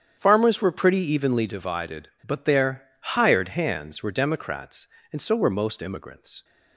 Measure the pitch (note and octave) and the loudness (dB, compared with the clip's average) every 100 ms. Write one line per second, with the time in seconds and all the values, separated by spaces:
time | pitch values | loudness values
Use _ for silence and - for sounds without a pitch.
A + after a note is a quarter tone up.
0 | _ _ G3 G#3+ A#3 G#3+ F#3+ - F#3 F#3+ | _ _ 4 6 6 4 0 4 2 2
1 | E3 D3 C#3 A#2+ A2 G2+ F2+ E2+ E2+ D#2 | 0 0 2 0 0 -4 -4 -4 -6 -10
2 | - _ - C#3+ - C#3 C3+ C3 _ _ | -14 _ -8 -2 2 2 2 -2 _ _
3 | - B3 A3 G2+ F#2 B2 D#3 E2 D2+ - | -6 2 4 4 0 -2 -2 -4 -8 -8
4 | G#2+ G2+ C#3+ D#3 - C#2+ - - - _ | -4 -2 -2 -2 -6 -8 -10 -14 -14 _
5 | _ D3+ - A3+ D#3 G2 G#2+ - F2+ F2+ | _ -8 -2 0 2 0 -2 -4 -8 -8
6 | - C2+ - - _ _ _ | -12 -18 -16 -16 _ _ _